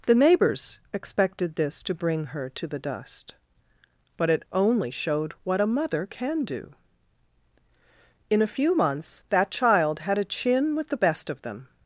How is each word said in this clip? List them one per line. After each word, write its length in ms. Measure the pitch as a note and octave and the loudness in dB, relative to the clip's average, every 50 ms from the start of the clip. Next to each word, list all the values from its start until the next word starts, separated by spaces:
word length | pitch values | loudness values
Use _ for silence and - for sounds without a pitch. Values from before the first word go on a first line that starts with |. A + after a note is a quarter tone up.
| - | 4
The 80 | - A#3 | 4 4
neighbors 640 | A#3 C4+ D#4+ F4+ - G3+ C#3+ G#2+ - - - - - _ _ - | 6 8 6 6 6 4 2 2 -2 -8 -10 -12 -16 _ _ -10
expected 600 | G3 - - - - F#3+ F#3 F#3 - F3+ E3+ D#3+ | -6 -6 -4 0 0 0 0 _ -4 -6 -4 0
this 280 | - D#3 C#3+ - - - | -2 -2 -2 -2 -6 -4
to 100 | - F3 | -6 -6
bring 340 | E3 E3+ E3+ D#3+ D#3 D#3 | -2 0 -2 -2 -2 -4
her 220 | B2 C3 D3+ C3 C3 | -6 -8 -8 -8 -8
to 180 | _ - - | _ -8 -8
the 120 | D3 D3 C#3 | -6 -8 -6
dust, 560 | - D3 B2 G2 B2 - - - - - _ _ _ _ _ _ _ _ _ _ _ _ _ _ _ _ _ | -6 -6 -8 -8 -10 -12 -14 -14 -14 -16 _ _ _ _ _ _ _ _ _ _ _ _ _ _ _ _ _
but 140 | - E3+ D#3+ | -2 2 2
it 120 | D#3+ - - _ | 2 0 -2 _
only, 380 | - F#3 G3 G#3+ B3 A3+ D3+ A#2+ | 0 2 2 2 2 2 0 -4
showed 460 | - - - D#3+ D3+ D3+ D#3 D#3 - _ _ | -6 -6 -4 -2 -2 -2 -2 -4 -8 _ _
what 180 | F3+ F#3 F#3 | -2 0 0
a 60 | G#3 | 0
mother 400 | G#3+ A#3 C#4 D#4+ D#4 - D3+ F#3 | 0 0 -2 -2 -2 -2 -4 -4
can 360 | - - - B3 C4+ D#4+ D#4+ C4+ | -6 -8 -6 -4 -4 -2 -2 -4
do. 300 | - C#3 G#2+ - - C#3+ _ _ _ _ _ _ _ _ _ _ _ _ _ _ _ _ _ _ _ _ _ _ _ _ _ _ _ _ _ _ _ | -4 -6 -8 -8 -12 -20 _ _ _ _ _ _ _ _ _ _ _ _ _ _ _ _ _ _ _ _ _ _ _ _ _ _ _ _ _ _ _
In 120 | A3 G#3 | 2 2
a 140 | G#3+ G#3+ - | 2 0 0
few 240 | - C#4 D#4+ F4+ | 0 2 2 4
months 480 | E4 F3+ D3 C#3 D3 E3 - - - _ _ | 4 2 2 0 -2 -8 -10 -14 -16 _ _
that 180 | - F3+ G3 - | 2 2 2 2
child 520 | - - B3+ A#3 G#3+ F3+ D#3+ D3+ D#3 D#3 | -2 0 4 4 6 6 4 2 0 -2
had 180 | D#3 F#3+ G3+ G#3 | -2 -2 0 0
a 60 | G3+ | 0
chin 500 | - - - - B3 B3 C4 C#4+ D#4 D4+ | -4 -6 -2 0 2 2 2 2 0 -2
with 140 | D#4 D4+ - | -2 -2 -4
the 120 | D4+ - | -2 2
best 300 | G3+ E3+ D#3 - - - | 2 2 2 0 -6 -10
of 100 | C#3+ - | -10 -8
them. 260 | - A#2+ G#2 A2 C3 _ _ _ _ | -8 -10 -10 -10 -14 _ _ _ _